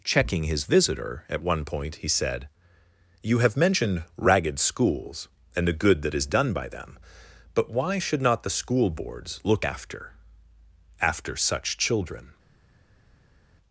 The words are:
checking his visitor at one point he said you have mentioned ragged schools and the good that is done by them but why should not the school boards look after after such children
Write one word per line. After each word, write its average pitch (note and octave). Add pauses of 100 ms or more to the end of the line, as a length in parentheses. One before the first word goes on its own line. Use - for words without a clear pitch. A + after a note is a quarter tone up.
checking F2+
his D#2
visitor F2
at D#2
one E2
point D2
he D#2
said C2 (720)
you A2+
have A#2
mentioned C3 (140)
ragged E2+
schools - (280)
and F2
the E2
good F#2+
that D2
is C#2
done A#2
by C2
them - (560)
but -
why D#3
should D3+
not A#2+
the -
school B2
boards A#1+
look G#2+
after - (840)
after D#2+
such -
children D2 (1400)